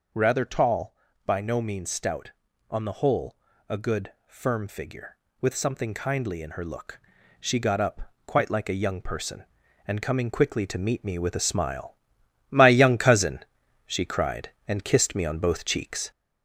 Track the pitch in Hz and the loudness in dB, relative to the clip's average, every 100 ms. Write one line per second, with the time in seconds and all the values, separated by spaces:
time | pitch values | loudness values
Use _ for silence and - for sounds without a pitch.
0 | _ 110 107 131 123 - 127 98 - _ | _ 2 2 2 -2 2 2 2 -4 _
1 | _ _ - 98 107 120 113 98 87 - | _ _ -2 -2 0 -2 -2 -6 -6 -4
2 | 101 76 - _ _ _ _ 110 107 - | -4 -4 -10 _ _ _ _ -6 -4 0
3 | 143 104 65 _ _ _ _ 107 117 107 | 2 2 -4 _ _ _ _ -4 -2 -2
4 | 95 _ _ - 131 113 101 - 73 - | -4 _ _ -6 -2 -2 -4 -10 -10 -12
5 | - _ _ _ 127 - 143 131 113 101 | -16 _ _ _ -2 -2 -4 -4 -6 -4
6 | 135 139 113 85 78 82 85 65 - - | -4 -2 -4 -6 -8 -8 -8 -8 -14 -20
7 | _ _ _ _ - 123 113 101 101 - | _ _ _ _ -4 0 0 2 0 -2
8 | - _ - 131 113 107 - 95 101 92 | -12 _ -2 -2 0 -4 -2 -2 -2 -4
9 | - 90 - - - _ _ _ - 107 | -6 -6 -8 -10 -18 _ _ _ -6 -4
10 | - 131 117 - 147 120 95 87 101 123 | -2 -2 -2 2 2 2 -4 -4 -2 -2
11 | 104 87 87 90 - 98 73 67 - _ | -4 -2 -2 -2 -2 -2 -2 -6 -12 _
12 | _ _ _ _ _ 139 131 123 135 120 | _ _ _ _ _ 8 8 10 6 6
13 | 131 110 87 65 - _ _ _ - - | 6 6 4 -4 -16 _ _ _ -8 -6
14 | 90 - 71 58 - _ - 101 - 131 | -2 0 -2 -4 -12 _ -6 -6 2 2
15 | - 101 82 80 - - - 73 71 - | 2 0 -4 0 0 0 -2 -6 -6 -10
16 | - _ _ _ | -10 _ _ _